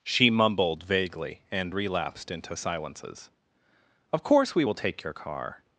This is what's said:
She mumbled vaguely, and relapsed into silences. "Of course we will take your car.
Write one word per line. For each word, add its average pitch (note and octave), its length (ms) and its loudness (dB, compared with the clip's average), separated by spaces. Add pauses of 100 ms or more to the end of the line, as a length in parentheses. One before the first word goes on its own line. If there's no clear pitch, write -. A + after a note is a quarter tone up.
She - 260 4
mumbled G2 540 2
vaguely, F2 640 -2
and F#2 240 -4
relapsed F2+ 600 -4
into E2+ 260 -8
silences. - 720 -8 (840)
"Of D#3+ 100 -2
course C#4 320 4
we E3 100 4
will G#2+ 120 2
take - 280 -4
your D#2 100 -4
car. - 540 -8 (140)